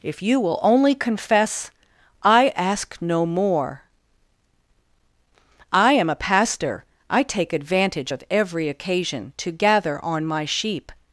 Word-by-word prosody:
If 150 +3 -8
you 250 +6 +2
will 170 -9 -1
only 265 +7 +5
confess, 215 -3 0 0.5
I 235 +7 +6
ask 195 +3 -3
no 170 0 0
more. 170 -5 -2 1.9
I 250 +3 +6
am 240 - +3
a 150 - -4
pastor; 210 +5 0 0.2
I 255 - +3
take 185 - -4
advantage 165 -2 -1
of 135 -3 -7
every 175 -7 0
occasion 175 -2 -4
to 175 - -6
gather 170 -5 +1
on 160 -1 -3
my 155 -1 -3
sheep." 185 - -3
185 Hz, 130 wpm, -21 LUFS, 160-215 Hz, 1.9 s, I